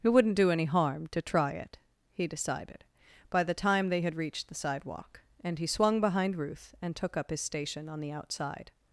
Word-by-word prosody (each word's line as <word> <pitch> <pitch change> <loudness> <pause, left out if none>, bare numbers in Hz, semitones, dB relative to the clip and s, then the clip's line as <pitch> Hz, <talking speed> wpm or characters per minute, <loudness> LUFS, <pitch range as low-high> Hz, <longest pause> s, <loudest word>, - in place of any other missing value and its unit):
It 230 - +6
wouldn't 230 -4 +7
do 195 -2 +7
any 165 -2 +3
harm 155 -1 +2
to 170 +1 -2
try 160 -4 +2
it, - - -10 0.4
he - - -1
decided, - - -5 0.4
by 180 -1 +4
the 175 0 0
time 195 +1 +3
they 180 -1 +2
had 170 -2 -1
reached 160 -3 -4
the - - -15
sidewalk; 140 -2 -6 0.2
and 175 -2 -3
he 165 - -2
swung 215 +5 +4
behind 195 -2 +2
Ruth 150 -3 -7
and 175 -2 -4
took 185 -1 -4
up 150 - -3
his 155 -1 -3
station 150 0 -4
on 155 -1 -8
the 150 -1 -6
outside. 150 0 -6
170 Hz, 210 wpm, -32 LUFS, 155-190 Hz, 0.4 s, wouldn't